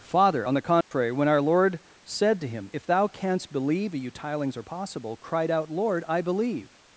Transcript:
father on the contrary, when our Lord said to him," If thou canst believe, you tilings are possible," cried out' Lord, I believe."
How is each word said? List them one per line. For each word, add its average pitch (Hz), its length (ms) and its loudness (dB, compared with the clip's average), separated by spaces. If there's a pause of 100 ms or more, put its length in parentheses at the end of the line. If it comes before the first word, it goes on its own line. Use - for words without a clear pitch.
father 175 440 4
on 127 100 0
the 139 80 2
contrary, 143 500 2
when 143 160 0
our 151 140 4
Lord 175 380 4 (240)
said 208 380 0
to 147 60 -6
him," 110 260 -8
If 147 120 -8
thou 190 220 2
canst 185 440 -4
believe, 156 420 -2
you 127 180 -6
tilings 147 460 -4
are 117 60 -10
possible," 131 560 -10
cried 165 340 -2
out' 160 180 -2
Lord, 175 380 -2
I 165 140 0
believe." 185 580 -4 (160)